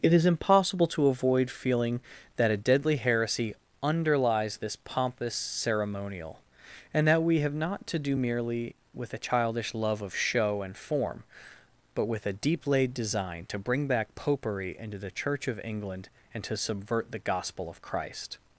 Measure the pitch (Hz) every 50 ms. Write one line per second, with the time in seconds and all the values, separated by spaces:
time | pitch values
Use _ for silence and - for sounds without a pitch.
0 | - 165 170 170 160 180 170 - - - 196 196 185 - - 175 170 165 - -
1 | 143 139 131 127 - 127 127 127 131 131 - - - 127 123 120 120 120 120 123
2 | - - - - - - _ - 120 107 107 104 107 127 127 143 143 156 151 131
3 | 107 123 117 113 113 110 - - 117 107 104 _ _ _ _ _ - 147 156 165
4 | 160 156 151 139 127 120 113 107 107 107 - - - 107 - - _ - - 139
5 | 127 127 127 - 123 117 - - - - - - - 120 110 107 104 104 101 98
6 | 101 101 98 90 80 80 - - _ _ _ - - - - - - - - 156
7 | 151 156 160 165 165 170 165 160 147 147 143 151 156 175 202 - - - - 175
8 | 143 139 139 131 127 120 120 120 117 117 117 117 120 117 - _ _ _ - 127
9 | 123 - - 113 - - 127 123 117 113 113 117 110 - - 110 110 107 110 104
10 | 104 95 - - - - - 123 110 104 104 101 98 95 95 - - - 151 143
11 | 117 85 58 - - _ - - - - - - - _ _ _ _ _ _ 120
12 | 110 110 113 104 - 107 98 98 - 147 165 - - 139 143 135 131 127 131 131
13 | 113 104 107 104 95 90 85 85 90 - - 101 98 - 123 139 147 135 127 113
14 | 107 - _ - - 147 147 139 - 113 101 98 95 92 80 - 113 107 101 95
15 | 101 95 - - - 143 143 139 - 139 113 104 - 113 110 104 101 95 92 92
16 | 92 - _ - _ _ - 110 98 - 110 101 - - 107 98 98 - 117 113
17 | - 113 123 104 - - 95 90 - - - - 87 82 82 - - - - 90
18 | 78 - - - - - - - _ _ _